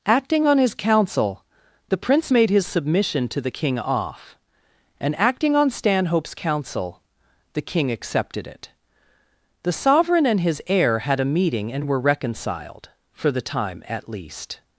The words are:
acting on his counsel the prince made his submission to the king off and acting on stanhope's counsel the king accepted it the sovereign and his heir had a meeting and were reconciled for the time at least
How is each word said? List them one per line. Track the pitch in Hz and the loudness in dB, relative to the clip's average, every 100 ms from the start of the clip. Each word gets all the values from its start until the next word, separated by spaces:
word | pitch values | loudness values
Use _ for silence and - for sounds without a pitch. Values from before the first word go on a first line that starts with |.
| - | 4
acting | 247 262 311 302 | 2 2 2 4
on | 277 | 4
his | 254 | 2
counsel | - 220 220 202 - 104 95 _ _ _ _ _ | 0 2 2 2 0 -2 -4 _ _ _ _ _
the | 185 | -4
prince | - 294 - | 2 2 4
made | 247 226 | 4 4
his | 202 | 2
submission | 180 170 143 175 208 139 123 | 2 -2 0 0 0 -2 -2
to | 143 | -2
the | 127 | -4
king | - 147 123 | -2 -2 -2
off | - 123 87 - - _ _ _ _ _ _ _ | 0 -2 -2 -10 -20 _ _ _ _ _ _ _
and | 143 | -4
acting | - 214 254 302 | 0 0 0 0
on | 294 285 | 2 2
stanhope's | - 214 190 180 165 - | 0 0 0 0 -2 -2
counsel | - 170 151 139 113 92 - _ _ _ _ _ | -8 -4 -4 -4 -6 -6 -10 _ _ _ _ _
the | 151 | -8
king | - 175 135 | -4 -2 -2
accepted | 117 - 135 - 110 | -4 -2 -2 -2 -8
it | 76 - - _ _ _ _ _ _ _ _ _ | -10 -16 -20 _ _ _ _ _ _ _ _ _
the | 175 | -4
sovereign | - 277 294 339 349 277 | 0 4 4 4 2 4
and | 208 | 2
his | 170 151 - | 0 -2 0
heir | 190 135 113 | 2 2 2
had | 131 135 | 0 0
a | |
meeting | 135 160 185 117 107 | 2 2 0 0 -4
and | 135 143 | -6 -2
were | 135 | 0
reconciled | 131 143 123 113 - 85 73 - - _ _ | 0 0 -4 -4 -6 -6 -10 -16 -20 _ _
for | - 151 | -2 -2
the | 127 | -2
time | - 139 101 87 - | -4 -4 -4 -6 -8
at | 113 - | -10 -8
least | 107 78 - - - _ | -12 -10 -14 -14 -16 _